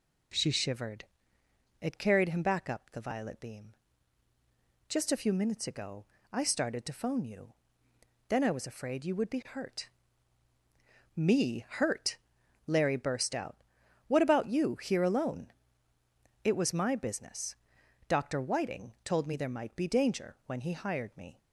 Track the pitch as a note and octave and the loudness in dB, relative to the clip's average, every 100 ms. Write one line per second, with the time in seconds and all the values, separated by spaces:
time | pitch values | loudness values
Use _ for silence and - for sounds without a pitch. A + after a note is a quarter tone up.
0 | _ _ _ - D#3 - C#3+ A#2+ A#2 G#2+ | _ _ _ 0 0 2 -2 -4 -6 -10
1 | - _ _ _ _ _ _ _ D#3+ - | -16 _ _ _ _ _ _ _ -6 0
2 | G#3 G3 F3+ F3 E3+ F#3+ - A#2 _ A#2+ | 4 6 6 2 2 0 -2 -8 _ -10
3 | A#2 A2+ A2 - A#2+ G#2+ G#2+ G#2+ _ _ | -6 -6 -8 -10 -12 -14 -18 -20 _ _
4 | _ _ _ _ _ _ _ _ _ D#4 | _ _ _ _ _ _ _ _ _ -2
5 | - C4+ A3 F#3 G#3+ A3 - - G2+ G2+ | 0 2 2 2 0 -2 -6 -6 -8 -10
6 | - _ _ A3+ D4 - A#2+ A2+ - C#3 | -16 _ _ -2 0 0 0 -2 -8 -4
7 | A#3+ C4+ B2+ G2 G2+ _ _ _ _ _ | -2 -2 -4 -8 -16 _ _ _ _ _
8 | _ _ _ A#3+ C4+ C#3 B2 - B2+ C3 | _ _ _ 2 2 0 -6 -8 -6 -4
9 | D#3 F#3+ A3 C4 - C4+ - - - _ | -4 -2 -2 -4 -6 -10 -8 -10 -14 _
10 | _ _ _ _ _ _ _ _ _ _ | _ _ _ _ _ _ _ _ _ _
11 | _ - D#3+ C4 C#3+ A#2 - - D#4 - | _ 0 4 6 4 -2 -8 0 0 2
12 | - - _ _ _ _ - D#3+ C#3+ C3+ | -4 -6 _ _ _ _ 0 4 4 2
13 | C#3 B2+ - B2+ G2 - _ _ _ _ | 0 -2 -2 -2 -6 -12 _ _ _ _
14 | _ C#4+ D#4 D4 A3 C4 C4+ - - F#3 | _ 6 8 6 4 2 2 0 0 2
15 | F3+ A3+ D#4 E3 - _ _ _ _ _ | 4 2 0 -4 -12 _ _ _ _ _
16 | _ _ _ _ - G3 E3 E3+ G3+ C4+ | _ _ _ _ 0 2 0 0 0 0
17 | A#2 - - - - - _ _ _ _ | -2 -6 -10 -10 -10 -12 _ _ _ _
18 | _ D3+ - C#3+ C3 C#4 D#4 - - - | _ -2 0 -4 0 -2 -2 -6 -14 -16
19 | - E3+ D3 D3 C3+ B2 A#2 - F3 A#3+ | -2 0 0 -4 -4 -6 -8 -4 0 2
20 | C#4 - - - - B2+ C#3+ E3+ G3+ D#3 | 2 0 -10 -18 -8 -6 -6 -6 -4 -4
21 | A2 - F2 - _ | -6 -12 -16 -18 _